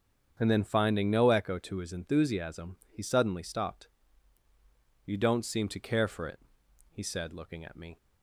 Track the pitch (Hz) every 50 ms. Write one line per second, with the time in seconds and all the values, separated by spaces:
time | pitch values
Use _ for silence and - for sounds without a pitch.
0 | _ _ _ _ _ _ _ - 117 113 110 107 101 - - 110 107 107 107 101
1 | 101 101 107 110 120 123 113 107 - - 92 90 - - 98 92 87 85 92 90
2 | 90 - 139 151 156 139 110 90 85 82 80 - 85 87 90 _ _ _ _ -
3 | 101 - - 127 123 107 92 90 87 - - 117 104 87 - _ - _ _ _
4 | _ _ _ _ _ _ _ _ _ _ _ _ _ _ _ _ _ _ _ _
5 | _ - 101 98 117 117 117 120 110 - - 113 107 101 - - - - 117 113
6 | 110 101 - - 82 73 58 _ - _ _ _ _ _ _ _ - _ _ -
7 | 101 - - 95 85 82 82 87 82 _ 85 82 82 - - - 82 85 82 _
8 | _ _ _ _